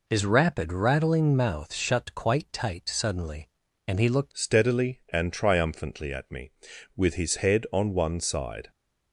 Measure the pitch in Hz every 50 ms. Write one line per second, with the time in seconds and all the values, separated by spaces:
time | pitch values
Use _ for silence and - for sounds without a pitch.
0 | _ _ 113 107 101 98 107 131 160 175 - - 87 82 90 92 98 120 139 156
1 | 160 160 165 160 156 151 139 127 123 113 82 76 76 - - - - - 127 123
2 | - - _ - - 113 120 151 - _ - - - 107 87 85 _ - - -
3 | - 110 92 90 85 76 76 78 80 _ _ _ _ _ _ _ _ - 95 92
4 | 113 120 123 139 139 _ _ - - - - 110 110 123 120 123 127 127 127 _
5 | _ _ - 82 85 87 - - - 104 92 85 82 82 78 - - 73 - -
6 | 76 71 67 65 - _ - 65 62 - _ _ - - - - - _ _ -
7 | 95 87 - - 85 80 - - - 95 101 110 - - - 95 104 104 95 90
8 | 82 80 85 85 - - - 78 65 58 53 55 - - _ _ _ _ _ _
9 | _ _